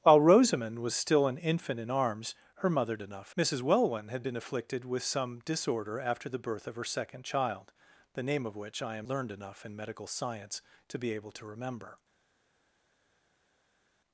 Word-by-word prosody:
While 155 -3 +12
Rosamond 155 - +8
was 120 -1 -1
still 145 -3 +5
an 130 -1 -2
infant 160 -6 -1
in 115 +2 -6
arms, 115 -4 0 0.2
her 190 -2 +1
mother 115 -8 +1
enough. 100 0 -13
Missus 150 -6 +2
Welwyn 130 - +3
had 130 +1 -6
been 130 -2 -4
afflicted 120 +2 -5
with 125 0 -3
some 125 -3 -1
disorder 115 -9 -2
after 120 -1 -3
the 130 - -5
birth 115 -3 -6
of - - -8
her 120 - -5
second 130 +1 -5
child, 135 -3 -2 0.4
the - - -5
name 140 -1 -1
of 105 -1 -7
which 105 +1 -7
I 110 -1 -6
am 110 +2 -11
learned 130 -4 -3
enough 100 +2 -13
in 105 -2 -12
medical 105 -1 -10
science 105 -4 -5 0.3
to - - -7
be 120 -2 -3
able 105 -1 -7
to 110 - -13
remember. 110 -2 -10
120 Hz, 180 wpm, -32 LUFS, 110-135 Hz, 0.4 s, While